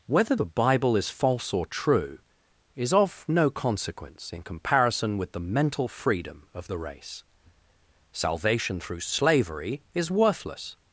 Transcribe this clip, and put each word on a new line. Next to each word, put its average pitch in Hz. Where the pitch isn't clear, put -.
Whether 214
the 208
bible 120
is 95
false -
or 90
true, 76
is 127
of 196
no 156
consequence -
in 85
comparison 110
with 92
the -
mental 127
freedom 87
of 87
the 90
race. 73
Salvation 90
through 87
slavery 113
is 170
worthless. -